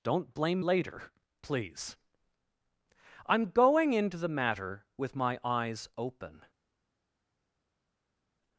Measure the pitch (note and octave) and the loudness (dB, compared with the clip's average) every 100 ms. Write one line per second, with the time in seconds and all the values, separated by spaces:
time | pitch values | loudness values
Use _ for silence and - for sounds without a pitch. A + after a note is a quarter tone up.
0 | A#2 E3 C#3 C#3+ D#3+ F#3 E3+ F#3 D3+ - | 0 0 -2 -4 0 0 2 0 0 -10
1 | - _ _ _ - C3+ G2+ - - - | -20 _ _ _ -4 -4 -4 -12 -16 -16
2 | _ _ _ _ _ _ _ _ _ _ | _ _ _ _ _ _ _ _ _ _
3 | - - - G#3+ G#3+ A3+ B3+ D4+ D#4 A3+ | -20 -20 0 0 2 6 6 6 4 2
4 | G#3 F3 E3+ D3 B2 G#2 F#2+ G2+ _ - | 0 -2 -4 0 0 -2 -6 -10 _ -6
5 | C3+ C3+ B2+ B2 B2 A#2+ A#2 A2 - - | -6 -2 -2 -2 -2 -2 -2 -6 -12 -8
6 | B2+ B2+ E2+ D#2 - _ _ _ _ _ | -8 -8 -16 -16 -20 _ _ _ _ _
7 | _ _ _ _ _ _ _ _ _ _ | _ _ _ _ _ _ _ _ _ _
8 | _ _ _ _ _ | _ _ _ _ _